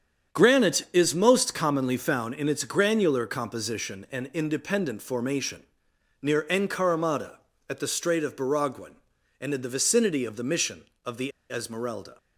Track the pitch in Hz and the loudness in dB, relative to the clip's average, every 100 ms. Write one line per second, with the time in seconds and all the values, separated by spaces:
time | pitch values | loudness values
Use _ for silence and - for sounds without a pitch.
0 | _ _ _ - 220 269 196 143 - 180 | _ _ _ 6 8 8 4 2 2 2
1 | 165 151 156 254 - - 160 139 131 127 | 4 4 6 6 2 0 0 2 0 0
2 | - 135 113 147 147 143 117 170 202 220 | 0 0 -2 -2 -2 -2 0 2 4 4
3 | 180 131 113 131 117 120 107 107 - 98 | 2 2 -2 -4 -6 -6 -6 -6 -8 -10
4 | 104 131 135 170 156 151 - 202 160 104 | -10 -10 -6 -4 -2 -4 -2 -2 -2 -6
5 | - 127 127 143 - 92 _ _ _ _ | -6 -4 -2 -2 -4 -10 _ _ _ _
6 | _ _ 139 151 151 185 196 - 180 165 | _ _ 0 0 0 -2 0 0 0 0
7 | 165 139 98 - _ _ - 135 139 - | 0 -2 -6 -16 _ _ -14 -8 -4 -4
8 | 175 165 147 113 131 147 143 107 82 - | -2 0 -2 -4 -2 0 0 -4 -18 -20
9 | _ _ _ _ 135 139 123 127 - 240 | _ _ _ _ -6 -6 -4 -2 2 4
10 | 220 147 113 107 123 165 - 90 _ _ | 2 0 -4 -6 -4 -2 -2 -6 _ _
11 | 127 117 135 - _ 123 107 113 120 107 | -12 -8 -8 -8 _ -10 -8 -8 -8 -8
12 | 92 - _ | -12 -20 _